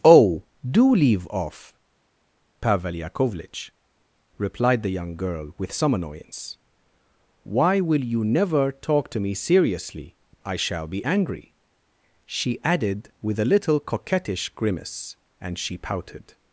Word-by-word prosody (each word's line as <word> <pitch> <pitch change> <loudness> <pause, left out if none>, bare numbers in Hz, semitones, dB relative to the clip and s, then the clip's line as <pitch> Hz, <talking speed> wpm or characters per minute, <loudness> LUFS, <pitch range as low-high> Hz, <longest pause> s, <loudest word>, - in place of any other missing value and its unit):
'Oh, 105 - +10 0.2
do 250 - +6
leave 115 - +4
off, 90 -5 -7 0.8
Pavel 95 -6 +1
Yakovlitch,' 85 +4 -4 0.7
replied 120 +4 +1
the 100 -3 -2
young 85 -2 -6
girl 80 -4 -6
with 95 - -6
some 150 -4 +2
annoyance. 80 -6 -8 0.9
'Why 180 - +3
will 155 -6 +1
you 115 -2 -1
never 145 - +2
talk 145 +1 0
to 115 - -3
me 100 0 -2
seriously? 105 - +1 0.3
I - - -4
shall 80 -2 -2
be 95 +7 -6
angry,' 185 +5 -1 0.7
she 120 -1 -2
added 110 - 0
with 105 -1 -3
a 110 +2 +1
little 170 -8 +4
coquettish 160 - -2
grimace, 105 -7 -4 0.2
and 90 -1 -7
she 90 - -4
pouted. - - -9
110 Hz, 125 wpm, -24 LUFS, 90-150 Hz, 0.9 s, Oh